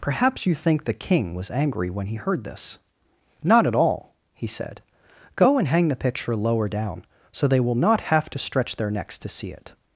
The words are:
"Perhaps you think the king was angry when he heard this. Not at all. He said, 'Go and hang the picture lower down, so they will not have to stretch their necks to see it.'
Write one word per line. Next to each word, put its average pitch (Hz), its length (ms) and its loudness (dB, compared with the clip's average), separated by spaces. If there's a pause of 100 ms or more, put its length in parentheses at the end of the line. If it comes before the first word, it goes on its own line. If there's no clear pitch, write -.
"Perhaps 254 440 -2
you 175 100 2
think 156 280 0
the 110 100 -2
king 107 420 0
was 92 160 -6
angry 120 380 -2
when 98 180 -4
he 110 80 -6
heard 147 280 -4
this. - 360 -12 (640)
Not 202 240 6
at 110 80 0
all. 131 400 0 (180)
He - 140 -6
said, - 340 -6 (540)
'Go 277 220 4
and 202 100 2
hang 165 200 4
the 151 80 2
picture - 400 -2
lower 110 320 0
down, 101 380 -4 (260)
so - 160 0
they 131 120 4
will 120 160 2
not 175 260 4
have - 300 0
to - 80 -8
stretch - 360 -2
their 104 160 -2
necks - 280 -6
to 104 100 -8
see - 220 -4
it.' - 220 -18 (220)